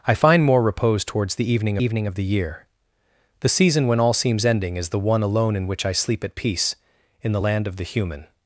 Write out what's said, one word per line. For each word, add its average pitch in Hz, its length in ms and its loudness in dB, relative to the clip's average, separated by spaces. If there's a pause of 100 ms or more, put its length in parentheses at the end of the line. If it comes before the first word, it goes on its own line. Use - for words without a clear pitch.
I 120 100 4
find 160 280 6
more 131 200 4
repose 107 420 0
towards 104 300 -4
the 120 160 -2
evening 107 300 0
evening 110 240 -2
of 98 80 -6
the 98 100 -4
year; 95 440 -2 (720)
the - 100 0
season 151 380 2
when 117 120 2
all 117 140 4
seems 113 320 0
ending 95 320 0
is 87 120 -6
the 104 100 -2
one 107 240 2
alone 107 320 0
in 95 100 -2
which 95 220 -4
I 95 40 0
sleep - 320 -2
at 98 120 -8
peace - 400 -4 (480)
in 110 80 -2
the 101 100 0
land 104 300 0
of 92 80 -10
the 92 80 -6
human. 82 420 -6 (180)